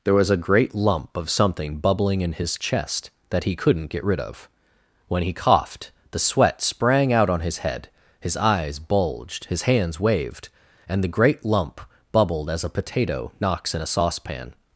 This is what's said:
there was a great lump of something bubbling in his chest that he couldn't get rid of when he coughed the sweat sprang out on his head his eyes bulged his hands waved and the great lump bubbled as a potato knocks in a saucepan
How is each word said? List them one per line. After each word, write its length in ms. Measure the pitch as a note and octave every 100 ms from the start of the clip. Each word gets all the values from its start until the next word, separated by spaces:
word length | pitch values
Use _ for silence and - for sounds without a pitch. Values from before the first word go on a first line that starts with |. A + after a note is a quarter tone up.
there 100 | -
was 160 | G2 F#2+
a 60 | F#2+
great 360 | E2+ G2+ B2+
lump 420 | G#2+ G#2 E2+ B1
of 140 | - D#2+
something 480 | - G#2 F2 D2+ D2+
bubbling 440 | F#2+ F#2+ G2+ F#2+
in 120 | F2
his 260 | D#2+ F2+ -
chest 520 | - B2 - - - _ _
that 140 | F2+
he 120 | G2 F2
couldn't 360 | - E2+ D#2
get 120 | E2+
rid 160 | G2 E2+
of 280 | G#1+ - - _ _ _ _ _ _
when 160 | F2+
he 100 | E2
coughed 580 | E2 - G2+ - - - _ _
the 80 | -
sweat 400 | - - B2 -
sprang 540 | - - A#2+ C3+ C#3
out 160 | A#2 G2
on 120 | F2
his 160 | E2+ -
head 320 | - B1+ - _ _ _
his 160 | F2+ D#2+
eyes 420 | A2 G2 D2+ C#2+
bulged 680 | D#2+ G2+ E2+ A#1+ - - -
his 180 | F2
hands 360 | - B2+ E2+ D#2+
waved 480 | G#2+ G2 B1+ - - _ _ _ -
and 160 | G2
the 120 | F#2 F#2
great 280 | B2 -
lump 380 | A2 G#2+ E2 - - _ _
bubbled 360 | A2 F#2+ D#2+ D2+
as 140 | E2
a 60 | F2
potato 640 | - - B2+ A#2 C2+ A#1 _
knocks 360 | G2 E2+ - E2
in 60 |
a 80 | D#2
saucepan 680 | - E2+ - - C2+ A#1+ - _